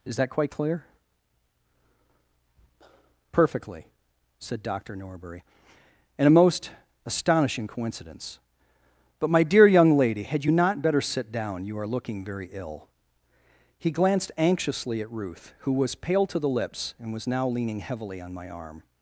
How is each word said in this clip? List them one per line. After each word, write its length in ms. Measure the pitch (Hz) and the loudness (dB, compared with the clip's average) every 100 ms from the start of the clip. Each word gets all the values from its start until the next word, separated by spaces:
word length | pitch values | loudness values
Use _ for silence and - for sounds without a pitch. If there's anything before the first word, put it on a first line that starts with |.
Is 100 | - | -8
that 140 | 117 131 | -4 -2
quite 220 | - 147 | 0 -2
clear?" 340 | - 151 165 _ _ _ _ _ _ _ _ _ _ _ _ _ _ _ _ _ _ _ _ _ _ _ _ _ | -2 -4 -4 _ _ _ _ _ _ _ _ _ _ _ _ _ _ _ _ _ _ _ _ _ _ _ _ _
"Perfectly," 560 | - 156 123 - 82 - _ _ _ _ _ | 2 2 0 -10 -16 -18 _ _ _ _ _
said 240 | - 117 | -10 -8
Doctor 320 | 107 98 - | -6 -8 -8
Norbury; 480 | 98 95 92 87 87 _ _ _ _ _ _ _ - | -14 -12 -14 -14 -16 _ _ _ _ _ _ _ 2
"and 100 | 147 | 6
a 40 | |
most 400 | 160 180 - - - _ _ | 8 6 2 -12 -20 _ _
astonishing 640 | - - - 165 135 - 107 | -10 -4 2 2 2 -2 -8
coincidence 720 | - 113 - 80 78 - - _ _ _ _ _ _ _ _ | -6 -6 -8 -16 -16 -18 -18 _ _ _ _ _ _ _ _
but, 100 | 156 | 2
my 140 | 165 | 4
dear 240 | 160 202 208 | 6 8 10
young 280 | 185 165 | 10 8
lady, 280 | 147 123 104 | 6 4 0
had 200 | 98 147 | -4 -2
you 80 | 139 | 2
not 320 | 165 180 202 | 2 2 0
better 200 | 160 147 | 0 0
sit 280 | - - 110 | 0 -6 -6
down? 360 | 113 107 92 | -6 -6 -6
You 120 | 98 107 | -8 -6
are 100 | 107 | -4
looking 380 | 123 - 101 | -6 -6 -10
very 260 | 95 98 90 | -8 -10 -10
ill." 340 | 95 85 76 - _ _ _ _ _ _ _ _ _ | -10 -12 -12 -18 _ _ _ _ _ _ _ _ _
He 140 | 170 | -4
glanced 400 | 156 185 196 - - | 0 2 2 -4 0
anxiously 640 | 160 185 - - 127 113 | 0 2 -2 -6 -6 -6
at 80 | 107 | -6
Ruth, 440 | 113 98 82 - _ | -8 -8 -10 -18 _
who 100 | - | -2
was 240 | 131 127 - | 0 -2 -4
pale 320 | - 190 196 | -2 0 0
to 100 | 165 | -2
the 100 | 143 | -2
lips 460 | 123 92 - - - | -2 -4 -8 -14 -10
and 120 | 117 | -10
was 140 | 110 123 | -6 -4
now 220 | 127 131 | -2 -2
leaning 320 | 123 117 107 | -2 -4 -6
heavily 400 | 98 117 107 92 | -8 -10 -8 -12
on 120 | 87 | -12
my 160 | 90 90 | -12 -12
arm. 360 | 87 80 80 _ _ | -12 -14 -16 _ _